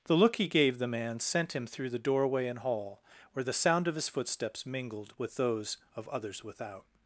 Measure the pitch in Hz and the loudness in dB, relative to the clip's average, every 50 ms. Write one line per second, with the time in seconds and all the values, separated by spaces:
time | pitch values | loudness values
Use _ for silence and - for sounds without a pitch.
0 | _ - 165 160 208 233 - - 202 175 - 160 143 135 123 123 123 120 117 113 | _ 4 6 8 8 6 6 2 -2 2 6 6 6 6 4 2 -2 -2 -2 -2
1 | 117 117 117 117 - - - 170 165 170 - 139 120 113 - - 131 127 120 120 | -2 -4 -4 -4 -4 0 0 0 0 0 -4 -6 -6 -6 -8 -6 -6 -4 -4 -2
2 | 113 139 135 135 135 131 131 131 127 123 120 120 110 127 120 107 101 98 101 _ | 0 2 4 4 4 2 2 0 0 -2 -4 -4 -2 -2 -2 -2 -4 -8 -12 _
3 | _ _ - - - _ _ 135 127 127 127 - - 180 165 175 175 170 156 156 | _ _ -20 -20 -20 _ _ -4 -4 -2 0 2 4 4 4 4 2 -2 -2 -2
4 | - - - 135 120 - - - 123 107 - - - 127 131 131 127 120 107 107 | -6 -4 -4 -4 -4 -4 -4 -4 -4 -6 -6 -8 -10 -8 -8 -6 -6 -8 -10 -10
5 | 104 - - - 123 110 - - 131 120 113 110 107 104 - - _ _ _ - | -12 -14 -8 -8 -8 -6 -2 0 0 0 0 -2 -4 -8 -10 -10 _ _ _ -12
6 | 110 - - 123 107 104 92 - - 107 98 - 117 104 98 95 _ _ _ _ | -10 -6 -6 -6 -6 -6 -10 -10 -12 -14 -12 -10 -10 -10 -10 -14 _ _ _ _
7 | _ | _